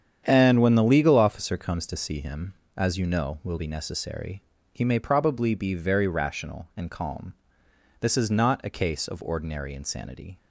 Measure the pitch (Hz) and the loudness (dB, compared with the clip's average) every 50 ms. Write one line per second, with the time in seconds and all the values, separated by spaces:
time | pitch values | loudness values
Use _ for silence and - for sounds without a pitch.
0 | _ _ _ _ _ - 135 131 131 127 123 120 120 120 117 113 110 117 135 147 | _ _ _ _ _ 4 6 6 8 8 6 6 6 6 6 6 6 6 6 6
1 | 147 160 143 120 110 104 - - - - 92 - - - 87 85 - - - 78 | 8 8 6 8 6 4 2 -2 -6 -6 -6 -4 -4 -4 -4 -4 -4 -6 -8 -8
2 | - - 85 71 71 69 69 76 87 95 - _ _ _ _ - 95 92 85 92 | -6 -6 -6 -6 -6 -8 -8 -8 -8 -10 -10 _ _ _ _ -2 -2 -2 0 0
3 | 90 87 90 87 71 67 76 76 - 90 85 82 80 76 78 78 - - - - | -2 0 0 0 -2 -4 -6 -8 -6 -6 -4 -4 -4 -6 -6 -8 -8 -8 -8 -8
4 | - - - - 78 80 95 95 _ _ _ _ _ _ _ - 120 123 120 117 | -8 -8 -8 -8 -8 -8 -10 -12 _ _ _ _ _ _ _ -2 0 0 0 0
5 | - - 139 143 147 160 131 117 120 117 110 92 101 95 95 87 82 95 95 101 | 0 0 0 2 2 0 0 0 0 0 0 -2 -2 -4 -4 -2 0 0 2 2
6 | 101 95 80 80 73 73 - - - 73 71 69 80 _ _ - 87 82 - - | 2 0 0 -2 -2 -2 -4 -8 -10 -10 -12 -12 -14 _ _ -10 -10 -10 -8 -8
7 | 85 76 69 69 - 95 - _ _ _ _ _ _ _ _ _ _ _ _ _ | -8 -8 -8 -10 -12 -14 -16 _ _ _ _ _ _ _ _ _ _ _ _ _
8 | - 117 - 135 117 104 107 107 117 123 131 - - 104 - - 98 85 78 - | -2 0 0 0 0 0 2 2 2 2 0 -2 -6 -10 -4 -2 -2 -2 -2 -4
9 | - - - 87 - - 82 80 78 80 76 71 69 69 69 67 71 - - 60 | -6 -8 -8 -10 -6 -6 -6 -4 -4 -6 -6 -6 -8 -8 -10 -10 -10 -10 -10 -10
10 | 50 53 64 - - 90 92 _ _ _ | -10 -12 -14 -14 -16 -18 -18 _ _ _